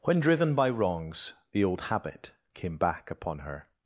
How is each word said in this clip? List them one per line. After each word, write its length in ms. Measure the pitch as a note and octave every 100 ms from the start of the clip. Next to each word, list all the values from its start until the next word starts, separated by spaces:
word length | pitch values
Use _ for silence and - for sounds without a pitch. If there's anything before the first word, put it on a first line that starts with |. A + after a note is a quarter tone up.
When 160 | - F3
driven 360 | D3+ D#3+ E3
by 160 | C#3+ C3
wrongs 640 | A#2 G2 E2+ D#2+ E2 - - _
the 120 | G#2
old 180 | G2 F2+
habit 500 | - G#2+ D2+ - - _ _
came 220 | - F2+ D#2+
back 340 | F2 D#2+ -
upon 280 | E2 - D#2
her. 280 | C#2+ C#2+ - _